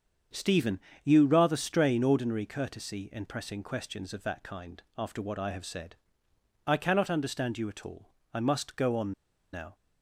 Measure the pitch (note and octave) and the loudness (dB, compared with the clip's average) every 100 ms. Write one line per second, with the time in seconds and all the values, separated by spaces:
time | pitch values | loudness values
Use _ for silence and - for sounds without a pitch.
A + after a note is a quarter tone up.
0 | _ _ _ - - F#3 A#2 F#2+ - - | _ _ _ -4 2 4 4 -4 -8 -8
1 | C#3+ D3+ C#3+ D#3+ E3+ D3+ - E3+ D3 A#2+ | 6 8 8 6 6 2 -2 2 4 4
2 | C3 C#3 B2 A2 G#2 C#3+ C3 A2 - G#2 | 4 4 2 -2 -4 -6 -8 -8 -10 -8
3 | G2 A2+ G2+ A2+ - G2+ - B2+ - G2+ | -8 -10 -8 -10 -8 -10 -8 -8 -8 -10
4 | F#2+ G2+ G#2 - - G2 F2 F2 _ - | -10 -8 -8 -8 -10 -12 -12 -16 _ -8
5 | A2 - G2+ G2+ G2 F#2+ - F2+ E2 - | -8 -6 -6 -4 -4 -6 -10 -12 -12 -18
6 | _ _ _ _ _ _ - D3+ E3 F#3+ | _ _ _ _ _ _ -2 0 2 2
7 | F#3 E3 C#3 - B2+ A2 G#2+ - F#2 F2 | 2 -2 -2 -4 -4 -2 -6 -8 -14 -14
8 | - _ _ A#2 A#2+ C#3 - - B2+ A#2 | -20 _ _ -2 0 0 -4 -2 0 0
9 | G#2 G2 _ _ _ F2+ D#2+ - _ _ | -2 -6 _ _ _ -12 -12 -18 _ _